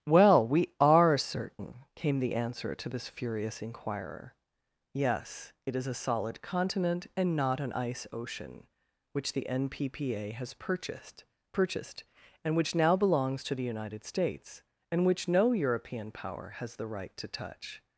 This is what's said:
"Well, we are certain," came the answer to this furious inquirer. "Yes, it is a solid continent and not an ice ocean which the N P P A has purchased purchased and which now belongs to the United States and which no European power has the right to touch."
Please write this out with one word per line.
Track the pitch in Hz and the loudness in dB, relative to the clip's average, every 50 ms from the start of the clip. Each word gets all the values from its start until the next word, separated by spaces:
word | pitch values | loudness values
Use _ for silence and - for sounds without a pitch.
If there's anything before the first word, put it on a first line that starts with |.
| _ | _
"Well, | 151 151 175 202 208 185 131 110 | 6 8 8 10 10 10 8 6
we | 113 139 170 180 - _ _ | 6 2 2 2 0 _ _
are | 143 147 156 170 175 165 151 | 6 8 8 8 8 6 4
certain," | 131 - - - - 107 - _ - 98 - - 123 135 _ _ | 2 0 -4 -6 -6 -6 -6 _ -10 -12 -12 -12 -16 -20 _ _
came | - - 151 139 135 | -4 -2 0 0 0
the | 127 120 - | 0 0 0
answer | 117 117 117 - - - 107 - | 0 -2 -2 -4 -6 -6 -6 -6
to | - - 123 | -6 -6 -6
this | 120 123 - | -6 -6 -8
furious | - - - 123 117 113 107 104 110 - - | -10 -10 -8 -6 -4 -2 -2 -4 -4 -4 -6
inquirer. | 110 113 113 - - 113 104 101 95 78 78 - - 120 _ _ _ _ _ _ _ _ _ _ _ _ _ | -10 -10 -10 -8 -6 -6 -4 -4 -6 -8 -10 -12 -14 -16 _ _ _ _ _ _ _ _ _ _ _ _ _
"Yes, | 135 139 127 113 73 - - - - - - _ _ _ | -2 0 0 0 -2 -4 -12 -16 -16 -16 -18 _ _ _
it | 135 117 | -4 -4
is | 131 127 | -2 -4
a | 135 120 | -4 -6
solid | - - - 120 113 98 113 - - | -4 -2 -2 0 0 0 -4 -6 -8
continent | - - - 180 180 190 - 196 180 175 175 175 - - _ | -10 -4 -2 -2 -2 0 0 0 0 0 -2 -2 -6 -8 _
and | 185 185 180 165 | -2 0 0 2
not | 151 135 131 131 135 | 2 2 0 0 -2
an | 143 127 | -4 -4
ice | - - 127 120 123 - - - - | -4 -4 -4 -4 -6 -8 -12 -10 -8
ocean | 117 117 - - - 78 65 62 58 - _ _ _ _ _ _ _ _ _ | -8 -8 -8 -8 -10 -10 -12 -14 -16 -20 _ _ _ _ _ _ _ _ _
which | _ 143 135 - | _ -6 -6 -2
the | - 139 - - | -4 -4 -2 -2
N | 127 131 135 135 | 0 0 0 -2
P | - - 143 131 | -2 -4 -4 -4
P | - - 147 127 110 | -2 -4 -4 -2 -2
A | 101 107 104 | -4 -4 -6
has | 110 117 127 123 - | -6 -8 -10 -10 -10
purchased | _ - - 185 180 - - - 135 - - - - - _ _ _ _ _ | _ -4 -4 -4 -4 -4 -10 -10 -10 -14 -18 -20 -20 -20 _ _ _ _ _
purchased | - - 185 180 - 160 143 - - - - _ _ _ - - _ _ _ | 0 0 0 0 0 -6 -6 -8 -14 -18 -20 _ _ _ -20 -20 _ _ _
and | 156 160 | 0 2
which | 165 160 - - | 2 0 2 2
now | 170 156 160 180 | 4 6 6 6
belongs | 190 208 196 175 139 131 131 135 135 | 4 4 4 4 2 2 0 -2 -4
to | - - 139 | -4 -6 -4
the | 123 123 123 | -2 -2 -4
United | 113 107 107 104 104 107 - | -4 -6 -6 -8 -10 -10 -12
States | - - 190 180 139 80 - _ - - - _ _ _ _ _ _ | -6 -2 0 0 0 -2 -6 _ -18 -20 -20 _ _ _ _ _ _
and | 170 170 180 | 0 2 4
which | 180 185 - - | 2 2 2 0
no | - 175 185 214 247 | 2 4 4 4 4
European | 247 202 147 131 120 110 _ - 127 113 104 107 | 2 2 2 2 0 0 _ -6 -8 -6 -8 -8
power | - - - 95 92 - 87 87 | -10 -8 -8 -8 -8 -8 -10 -12
has | - - 123 117 - | -10 -10 -10 -10 -8
the | - 117 | -8 -8
right | 110 110 101 95 - _ | -6 -6 -8 -8 -10 _
to | - - | -12 -10
touch." | 101 - - 110 - - _ - - - - _ _ _ | -10 -8 -10 -10 -10 -12 _ -16 -16 -16 -18 _ _ _